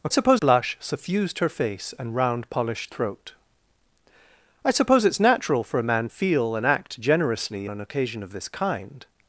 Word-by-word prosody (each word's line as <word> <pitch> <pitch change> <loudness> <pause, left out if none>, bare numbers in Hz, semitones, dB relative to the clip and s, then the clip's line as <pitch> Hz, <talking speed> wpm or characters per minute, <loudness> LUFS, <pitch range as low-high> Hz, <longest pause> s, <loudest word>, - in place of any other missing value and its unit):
A - - -3
suppose 265 -2 +4
blush 125 - +3
suffused 180 +6 -3
her 170 - +2
face 100 -8 -5
and 115 -3 -8
round 120 -2 -1
polished 115 -3 -4
throat. - - -6 1.3
"I - - +4
suppose 260 -4 +5
it's 200 - +3
natural 230 - +4
for 105 - -3
a - - +1
man 115 0 0
feel 145 - 0
and 115 +4 -2
act 145 -3 +1
generously 115 -7 0
an 105 0 -9
occasion 115 -1 -4
of 95 - -13
this 100 -2 -8
kind. - - -5
125 Hz, 170 wpm, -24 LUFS, 115-175 Hz, 1.3 s, suppose